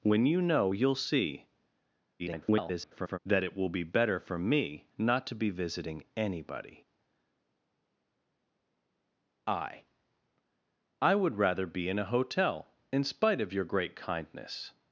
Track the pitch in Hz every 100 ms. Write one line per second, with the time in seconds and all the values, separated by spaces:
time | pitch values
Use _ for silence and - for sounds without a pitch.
0 | 107 107 127 175 175 147 98 101 131 131
1 | - 143 85 - _ _ _ _ _ _
2 | _ _ 85 85 90 107 85 87 - -
3 | 90 90 98 98 90 98 92 90 85 113
4 | 117 90 - 87 95 147 87 73 _ -
5 | 113 127 - 110 107 90 85 90 82 80
6 | - - 107 87 - 65 - - _ _
7 | _ _ _ _ _ _ _ _ _ _
8 | _ _ _ _ _ _ _ _ _ _
9 | _ _ _ _ - 92 76 - _ _
10 | _ _ _ _ _ _ _ _ _ _
11 | 147 202 185 101 98 90 92 90 87 98
12 | 98 123 131 - 180 80 - _ _ 139
13 | 139 - 220 170 98 95 85 98 90 -
14 | - 85 76 - - - - _ _